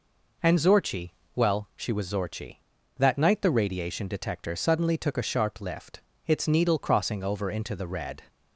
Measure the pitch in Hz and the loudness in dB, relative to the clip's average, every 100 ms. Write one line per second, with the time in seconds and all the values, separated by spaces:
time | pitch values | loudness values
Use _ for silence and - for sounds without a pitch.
0 | _ _ _ _ 165 170 160 202 - 92 | _ _ _ _ 2 4 6 4 2 -8
1 | 87 _ _ - 110 101 104 - - 104 | -8 _ _ 0 2 2 -4 -8 -4 -2
2 | 92 101 87 - 64 - _ _ _ - | -2 -2 -4 -8 -12 -14 _ _ _ 0
3 | 131 127 160 208 190 120 101 90 87 - | 2 4 2 4 2 2 2 0 -4 -4
4 | 95 98 - 87 85 85 - 160 165 160 | -4 -4 -4 -6 -6 -2 0 2 2 0
5 | 151 - - 131 107 - 98 78 - - | 0 -2 -2 0 -2 -2 -8 -8 -12 -20
6 | _ _ - 156 - 160 170 160 - 113 | _ _ -2 0 2 2 2 0 2 0
7 | - 104 98 101 101 107 110 92 87 87 | 2 -4 -2 -2 -2 -4 -4 -4 -4 -4
8 | 69 - - _ _ | -6 -10 -18 _ _